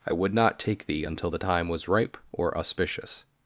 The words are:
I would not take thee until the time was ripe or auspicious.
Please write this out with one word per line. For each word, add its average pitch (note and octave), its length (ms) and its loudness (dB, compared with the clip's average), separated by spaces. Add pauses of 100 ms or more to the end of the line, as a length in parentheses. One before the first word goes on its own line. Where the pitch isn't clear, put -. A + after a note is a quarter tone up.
I - 80 0
would F#2 200 2
not A2+ 260 4
take - 260 -2
thee D2+ 180 -2
until D#2 300 -2
the D#2+ 100 -2
time F2 300 2
was E2 180 -4
ripe G#2+ 300 2 (140)
or - 260 0
auspicious. - 680 -2 (200)